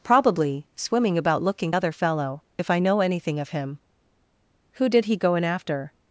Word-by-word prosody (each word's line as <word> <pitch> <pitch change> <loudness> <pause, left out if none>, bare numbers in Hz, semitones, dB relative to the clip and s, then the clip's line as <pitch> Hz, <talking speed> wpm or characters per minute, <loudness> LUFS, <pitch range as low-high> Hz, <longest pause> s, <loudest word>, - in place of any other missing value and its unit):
"Probably 165 - +3
swimming 230 -6 +1
about 165 -1 +1
looking 190 -3 -2
other 180 -2 +1
fellow, 155 -4 -2 0.2
if 180 0 -4
I 175 - +4
know 190 +3 +3
anything 175 -5 -1
of 145 - -7
him; 145 -2 -6 0.9
who 260 -1 0
did 235 -2 +5
he 220 0 +1
go 180 -2 +2
in 170 0 +1
after?" 155 -5 -4
175 Hz, 175 wpm, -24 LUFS, 150-195 Hz, 0.9 s, did